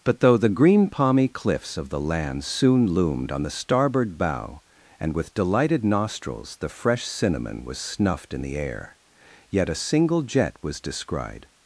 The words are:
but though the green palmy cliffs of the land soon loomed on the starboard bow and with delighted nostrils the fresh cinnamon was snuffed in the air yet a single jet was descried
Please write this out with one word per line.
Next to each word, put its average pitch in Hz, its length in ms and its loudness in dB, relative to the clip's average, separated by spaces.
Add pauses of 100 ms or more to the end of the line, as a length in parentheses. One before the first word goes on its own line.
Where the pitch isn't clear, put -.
but - 160 2
though 123 180 6
the 110 120 4
green 180 400 6
palmy 131 380 4
cliffs - 500 -4
of 71 120 -8
the 73 100 -4
land 73 440 -2
soon 127 440 2
loomed 80 440 0
on 69 120 -4
the 76 80 -4
starboard 127 680 -2
bow 71 440 -4 (380)
and 78 140 -2
with 80 200 -4
delighted 113 500 0
nostrils 104 760 -2
the 78 100 -6
fresh - 360 -2
cinnamon 60 580 -2
was 62 140 -10
snuffed - 560 -2
in 67 100 -6
the 67 160 -6
air 62 420 -8 (500)
yet 90 200 0
a 80 60 -2
single 160 480 2
jet 117 380 0
was 76 200 -6
descried 55 680 -8 (180)